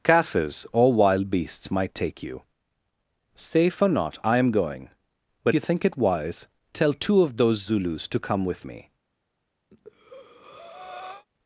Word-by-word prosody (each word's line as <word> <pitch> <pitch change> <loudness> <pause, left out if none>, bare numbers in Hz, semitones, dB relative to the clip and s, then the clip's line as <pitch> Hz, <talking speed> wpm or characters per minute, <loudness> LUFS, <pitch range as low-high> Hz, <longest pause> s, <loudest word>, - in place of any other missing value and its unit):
Kaffirs 165 - +2
or 120 +3 +5
wild 100 -4 +3
beasts 90 -6 -4
might 95 -1 -2
take - - -5
you." 65 0 -10 0.9
"Safe 170 +3 +1
or 200 - +5
not, 170 - -2
I 110 +2 +3
am 125 0 +3
going; 70 - -3 0.5
but - - +2
you 155 - +3
think 170 +4 -2
it 195 - 0
wise, - - -2 0.3
tell 150 -3 +2
two 195 +6 +3
of 145 -10 -2
those 115 -4 +2
Zulus 95 -6 -3
to - - -3
come 95 -2 -3
with 90 - -6
me." - - -16
110 Hz, 140 wpm, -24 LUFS, -, 0.9 s, or